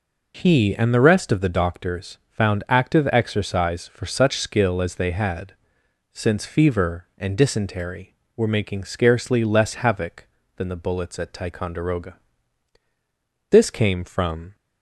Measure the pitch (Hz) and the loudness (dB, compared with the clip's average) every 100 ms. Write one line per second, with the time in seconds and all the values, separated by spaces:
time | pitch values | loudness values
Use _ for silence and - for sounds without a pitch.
0 | _ _ _ - 185 156 104 - 117 120 | _ _ _ -2 2 4 2 0 0 4
1 | 143 185 - 101 95 90 87 - 92 87 | 4 4 0 -2 0 0 -2 -4 -8 -8
2 | - - _ - 110 104 - 127 131 165 | -12 -20 _ -2 0 0 0 0 2 0
3 | 139 120 - 104 95 92 85 85 - _ | 2 0 0 -4 -2 -2 -2 -4 -10 _
4 | - - 135 - - 110 95 90 92 - | -10 0 0 0 -2 2 2 2 -4 -2
5 | 90 87 104 87 98 _ _ _ _ _ | -4 -2 -4 -4 -12 _ _ _ _ _
6 | _ - 117 104 - - 156 107 85 85 | _ -2 0 0 -2 2 2 2 -2 -4
7 | _ _ 98 98 139 - 98 90 87 92 | _ _ -6 0 0 0 -6 -6 -10 -10
8 | 90 _ _ - 110 107 101 98 92 - | -18 _ _ -4 -2 -2 -2 -10 -10 2
9 | 120 120 - 123 113 107 110 - 120 107 | 4 4 0 0 2 2 2 0 -2 -2
10 | 85 - _ _ _ _ 92 90 92 90 | -8 -10 _ _ _ _ -8 -6 -4 -4
11 | 87 - - - 90 - 90 85 87 87 | -6 -8 -12 -8 -10 -8 -8 -6 -6 -6
12 | 92 - _ _ _ _ _ _ _ _ | -8 -20 _ _ _ _ _ _ _ _
13 | _ _ _ _ _ 208 226 - 104 90 | _ _ _ _ _ 6 6 0 0 0
14 | 85 - 87 80 87 _ _ _ | -4 -2 -2 -4 -12 _ _ _